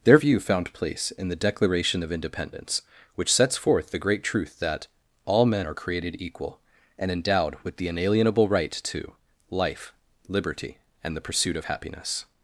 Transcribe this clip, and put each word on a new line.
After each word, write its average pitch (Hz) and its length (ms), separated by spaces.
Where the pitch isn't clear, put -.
Their 123 140
view 143 240
found 92 340
place - 440
in 95 100
the 90 80
Declaration 90 680
of 82 100
Independence, - 720
which 90 160
sets 131 240
forth 101 340
the 90 80
great 101 240
truth - 380
that 78 260
"all 113 200
men 104 220
are 80 80
created 87 480
equal," - 400
and 95 120
endowed 90 540
with - 140
the 87 100
inalienable 104 580
right 92 260
to - 440
"life, 90 460
liberty, 82 520
and 80 140
the 78 80
pursuit - 320
of 78 100
happiness." - 600